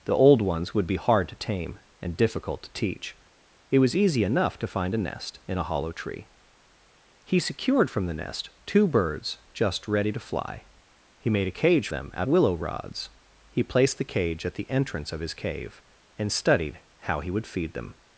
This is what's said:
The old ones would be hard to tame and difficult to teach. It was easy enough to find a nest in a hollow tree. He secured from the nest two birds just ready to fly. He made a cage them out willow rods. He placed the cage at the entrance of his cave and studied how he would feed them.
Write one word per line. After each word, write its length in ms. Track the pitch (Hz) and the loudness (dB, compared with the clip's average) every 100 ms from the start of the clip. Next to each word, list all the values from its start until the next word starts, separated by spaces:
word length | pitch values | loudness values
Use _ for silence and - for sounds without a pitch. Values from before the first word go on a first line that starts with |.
The 100 | - | -2
old 260 | 101 135 131 | 6 8 8
ones 320 | 98 82 87 | 4 0 0
would 140 | 107 87 | 0 0
be 80 | |
hard 340 | 90 - 107 87 | 0 4 4 2
to 60 | |
tame 440 | - - 98 80 90 _ _ | -6 -4 -4 -4 -10 _ _
and 160 | 92 82 | -8 0
difficult 460 | 113 - - 73 | 0 0 -6 -8
to 100 | - | -10
teach. 440 | - 101 - - - _ _ _ _ _ | -4 -4 -4 -12 -16 _ _ _ _ _
It 100 | 135 | 4
was 160 | 131 | 4
easy 280 | 160 202 135 | 4 2 2
enough 340 | 95 147 139 - | 2 2 0 -2
to 80 | 104 | -4
find 260 | 98 92 | -2 -2
a 100 | 110 | -2
nest 360 | 87 - - - - | -4 -6 -12 -14 -4
in 100 | 90 | -4
a 60 | |
hollow 280 | 80 76 80 | -2 -2 -4
tree. 360 | - - 50 - _ _ _ _ _ _ _ _ _ | -6 -8 -10 -14 _ _ _ _ _ _ _ _ _
He 160 | - 185 | -2 0
secured 500 | - 147 - 269 139 | 0 -4 0 2 2
from 180 | - 90 | 0 -2
the 60 | |
nest 360 | 78 - - - _ | -4 -8 -10 -12 _
two 220 | - 202 202 | 0 2 4
birds 500 | 127 82 76 - - - | 2 0 -4 -10 -12 -16
just 340 | - 104 - - | -2 -2 -2 -2
ready 260 | 104 104 | 0 0
to 80 | 107 | -4
fly. 440 | - - - - - _ _ _ _ _ | -6 -6 -6 -12 -16 _ _ _ _ _
He 120 | 117 | 0
made 180 | 104 92 | 0 0
a 140 | - | 0
cage 260 | 160 165 101 | 2 2 0
them 240 | 69 69 - | -8 -8 -6
out 120 | 101 | 0
willow 260 | 175 123 | 4 2
rods. 560 | 85 80 - - - - _ _ _ _ | 0 -4 -6 -10 -14 -14 _ _ _ _
He 140 | - | -2
placed 340 | - 123 131 - | 0 4 4 2
the 60 | |
cage 420 | 139 107 85 82 90 | -4 -2 -2 -2 -6
at 80 | |
the 160 | - - | -6 -4
entrance 420 | 131 135 - - | -2 -2 -4 -8
of 80 | 82 | -8
his 140 | 80 | -8
cave 480 | - 98 71 55 - _ _ _ - | -6 -6 -6 -10 -14 _ _ _ -6
and 140 | 104 | -4
studied 480 | - - 123 76 - _ _ | -2 2 2 0 -8 _ _
how 200 | - 76 | -4 -4
he 120 | 82 | -2
would 160 | 98 113 | -6 -4
feed 260 | 95 80 | -6 -6
them. 220 | - 53 - _ | -8 -12 -16 _